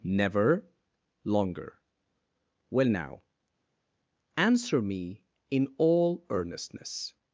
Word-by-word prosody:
Never 100 - +2 0.6
longer." 100 -6 -2 0.9
"Well 130 +2 +4
now, 80 - -2 1.1
answer 230 - +3
me 95 -1 -6 0.3
in 135 0 +2
all 170 +2 +3
earnestness. 85 -1 -6
110 Hz, 75 wpm, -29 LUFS, -, 1.1 s, Well